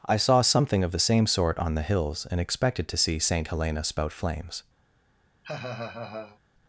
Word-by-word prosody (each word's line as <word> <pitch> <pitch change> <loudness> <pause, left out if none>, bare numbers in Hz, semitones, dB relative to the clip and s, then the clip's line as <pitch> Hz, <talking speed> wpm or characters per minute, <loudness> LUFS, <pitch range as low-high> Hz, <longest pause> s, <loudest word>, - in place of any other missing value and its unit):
"I 110 - +2
saw 125 +4 +5
something 110 -4 +4
of 85 - -2
the 85 - -5
same 110 +5 +4
sort 85 -6 +1
on 80 -2 -3
the 80 - -3
hills, 80 -2 -2
and 90 -1 -2
expected 125 +8 -2
to - - -7
see 80 -2 +2
Saint 80 -1 0
Helena 80 -2 -4
spout 80 -3 -3
flames." 85 -1 -7
85 Hz, 160 wpm, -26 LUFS, 80-105 Hz, -, saw